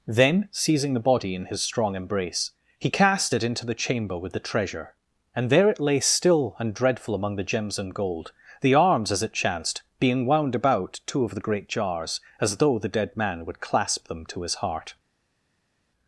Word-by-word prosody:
Then, 135 Hz, -, +4 dB
seizing 145 Hz, -7 st, +1 dB
the -, -, 0 dB
body 110 Hz, -6 st, +1 dB
in 90 Hz, 0 st, -8 dB
his 100 Hz, -1 st, -5 dB
strong 105 Hz, -5 st, 0 dB
embrace, 95 Hz, -2 st, -3 dB, 0.3 s
he -, -, -1 dB
cast 195 Hz, -7 st, +4 dB
it 120 Hz, -2 st, +1 dB
into 115 Hz, 0 st, -2 dB
the 115 Hz, -1 st, -3 dB
chamber 110 Hz, -6 st, -2 dB
with -, -, -9 dB
the -, -, -3 dB
treasure, -, -, -4 dB, 0.4 s
and 120 Hz, 0 st, -1 dB
there 185 Hz, +10 st, +7 dB
it 215 Hz, -, -1 dB
lay 145 Hz, -1 st, +2 dB
still 150 Hz, -, +4 dB
and 115 Hz, -2 st, -3 dB
dreadful 120 Hz, -1 st, 0 dB
among 100 Hz, +1 st, -4 dB
the 100 Hz, -, -4 dB
gems 105 Hz, 0 st, -3 dB
and 95 Hz, -2 st, -7 dB
gold, 90 Hz, -5 st, -5 dB, 0.3 s
the 135 Hz, -1 st, +5 dB
arms, 155 Hz, -, +5 dB
as 100 Hz, +2 st, 0 dB
it 110 Hz, -, -4 dB
chanced, -, -, -1 dB, 0.2 s
being 130 Hz, -1 st, +2 dB
wound 150 Hz, -2 st, +2 dB
about 125 Hz, -7 st, +1 dB
two 140 Hz, -, 0 dB
of 110 Hz, -4 st, -4 dB
the 105 Hz, -, -7 dB
great 105 Hz, -2 st, -3 dB
jars 80 Hz, -2 st, -3 dB, 0.2 s
as 105 Hz, -3 st, 0 dB
though 145 Hz, -5 st, +4 dB
the 105 Hz, -, -5 dB
dead 110 Hz, -1 st, -3 dB
man 95 Hz, -7 st, -3 dB
would -, -, -11 dB
clasp -, -, -1 dB
them 80 Hz, -1 st, -10 dB
to 90 Hz, -, -9 dB
his 85 Hz, -, -1 dB
heart. -, -, -6 dB
115 Hz, 200 wpm, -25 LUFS, 100-135 Hz, 0.4 s, there